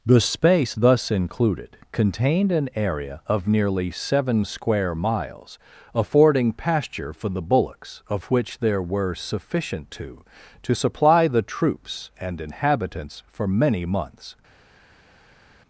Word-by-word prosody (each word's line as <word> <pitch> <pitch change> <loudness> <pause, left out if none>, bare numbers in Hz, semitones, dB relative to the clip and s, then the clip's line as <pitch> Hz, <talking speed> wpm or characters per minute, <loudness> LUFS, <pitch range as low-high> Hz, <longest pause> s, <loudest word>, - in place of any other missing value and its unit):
The 125 +1 +7
space 160 - +3
thus 120 +1 +4
included 100 +1 -1
contained 135 - +1
an 150 -6 0
area 75 -9 -4
of 105 -1 -1
nearly 100 -4 +1
seven 125 +1 0
square 100 -6 -2
miles, 110 +7 -4 0.3
affording 145 -6 +5
pasture 155 -2 -3
for 110 - -7
the 95 -2 -4
bullocks, 80 - -1
of 105 0 -6
which 125 -2 0
there 105 -4 +1
were 95 +1 -2
sufficient 150 - -6
to - - -13 0.4
to - - +1
supply 165 +2 +4
the 120 -6 +2
troops - - -4
and 90 -3 -7
inhabitants 80 - -3
for 105 - -5
many 95 - +1
months. 90 -6 -6
110 Hz, 120 wpm, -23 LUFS, 90-135 Hz, 0.4 s, The